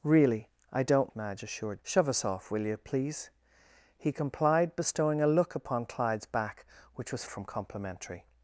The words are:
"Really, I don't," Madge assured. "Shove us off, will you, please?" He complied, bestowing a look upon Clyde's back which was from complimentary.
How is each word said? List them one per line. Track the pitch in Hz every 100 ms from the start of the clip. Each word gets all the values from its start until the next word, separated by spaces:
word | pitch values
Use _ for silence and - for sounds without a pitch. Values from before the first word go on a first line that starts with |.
"Really, | 151 156 135 110 - _ _
I | 135
don't," | 131 139 -
Madge | 110 104 98
assured. | 110 - 110 101
"Shove | - 190 147
us | 120
off, | 107 92 -
will | 107
you, | 107 107
please?" | - 135 139 151 - _ _ _ _ _ _ _
He | 151
complied, | - 143 - 151 160 175 -
bestowing | 160 - 151 151
a | 151
look | 160 170
upon | 139 - 120 117
Clyde's | - 120 110 -
back | 120 107 - - - -
which | - 120
was | 123 -
from | -
complimentary. | 98 110 95 104 98 87 - 87 _ _